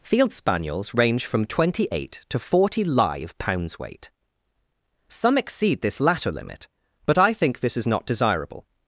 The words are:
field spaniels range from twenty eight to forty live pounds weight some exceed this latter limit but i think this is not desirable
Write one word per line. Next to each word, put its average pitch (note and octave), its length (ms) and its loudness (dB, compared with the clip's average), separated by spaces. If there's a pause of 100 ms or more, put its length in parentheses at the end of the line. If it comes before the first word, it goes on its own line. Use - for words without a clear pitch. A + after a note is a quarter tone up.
field A#3 320 2
spaniels E2+ 600 -2
range A#2+ 320 2
from A2 200 0
twenty F3 460 0
eight D2 380 -6
to C3 100 -4
forty G3 440 2
live F#2 540 0
pounds F2+ 420 -4
weight - 300 -14 (1000)
some C4 300 2
exceed G#3 440 0
this G#2 200 -2
latter D#3 300 0
limit G1+ 360 -12 (380)
but - 120 2
i G3 160 4
think C#3+ 260 0
this B2 180 -2
is A2+ 100 -2
not A2 180 0
desirable G#2+ 600 -2 (240)